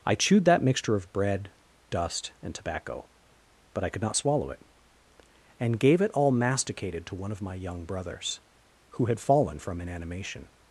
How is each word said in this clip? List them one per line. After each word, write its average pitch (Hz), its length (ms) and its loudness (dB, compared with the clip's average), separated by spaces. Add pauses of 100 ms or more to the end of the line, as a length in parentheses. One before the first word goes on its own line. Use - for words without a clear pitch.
I 104 100 4
chewed 190 300 4
that 170 180 6
mixture 127 320 2
of 98 180 -4
bread, 101 380 -2 (380)
dust - 420 -4 (100)
and 80 140 -10
tobacco, 80 520 -8 (680)
but 98 100 -2
I 87 60 -2
could 95 120 -6
not 107 160 -2
swallow 139 340 0
it, - 120 -12 (1000)
and 117 200 0
gave 151 220 6
it 202 100 2
all 143 200 2
masticated 117 760 0
to - 80 -10
one 95 160 -6
of 104 100 -8
my 92 140 -8
young 90 300 -8
brothers, 90 560 -8 (500)
who 120 160 0
had 113 120 0
fallen 110 400 4
from 87 220 -6
inanimation. 87 680 -10 (240)